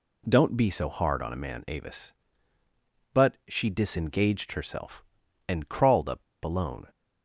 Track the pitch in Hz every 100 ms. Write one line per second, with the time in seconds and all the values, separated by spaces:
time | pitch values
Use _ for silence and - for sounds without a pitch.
0 | _ _ 117 123 160 120 110 - 71 -
1 | 82 67 58 64 69 58 - 76 - -
2 | - _ _ _ _ _ _ _ _ _
3 | _ 131 135 _ - - 117 92 104 90
4 | 80 95 104 98 - - - - - -
5 | _ _ _ _ - 87 76 - 135 113
6 | 71 64 _ _ 80 90 82 60 - _
7 | _ _